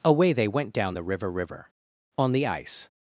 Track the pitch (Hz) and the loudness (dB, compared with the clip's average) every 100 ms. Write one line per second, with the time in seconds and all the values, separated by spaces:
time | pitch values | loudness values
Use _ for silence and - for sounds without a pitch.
0 | 165 151 185 123 107 127 120 117 98 90 | 4 4 4 2 2 0 -2 -2 -2 -4
1 | 85 95 98 90 87 - - _ _ _ | -4 -4 -4 -4 -6 -10 -18 _ _ _
2 | _ - 131 131 139 80 - - - _ | _ 0 0 2 -2 -4 -6 -8 -10 _